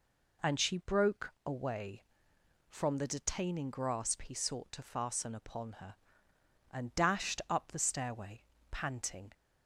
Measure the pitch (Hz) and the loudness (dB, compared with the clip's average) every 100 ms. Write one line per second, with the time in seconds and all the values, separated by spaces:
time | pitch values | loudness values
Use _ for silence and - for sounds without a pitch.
0 | _ _ _ _ 151 143 - 180 - 196 | _ _ _ _ 0 4 2 0 2 6
1 | 202 - - _ - 131 135 107 101 98 | 6 4 -10 _ -4 -2 -2 -2 -6 -10
2 | _ _ _ _ _ _ _ - 156 139 | _ _ _ _ _ _ _ 0 2 2
3 | 143 143 - - 180 170 139 127 131 117 | 0 0 -2 0 0 0 -2 0 2 2
4 | 113 - - 131 - 131 - - - 127 | 0 -2 -4 -2 -2 -2 -6 -12 -4 -2
5 | 120 - 117 110 - 117 113 107 98 - | 0 0 -4 -6 -6 -6 -6 -8 -14 -16
6 | _ - _ _ _ _ _ 131 120 - | _ -20 _ _ _ _ _ -6 -4 4
7 | 170 196 - - - 160 - 147 - - | 4 4 0 -4 2 0 0 0 0 2
8 | 123 117 98 110 _ _ - - 147 127 | -2 -4 -8 -12 _ _ -8 -4 -2 -2
9 | - 95 104 - _ _ | -4 -6 -14 -18 _ _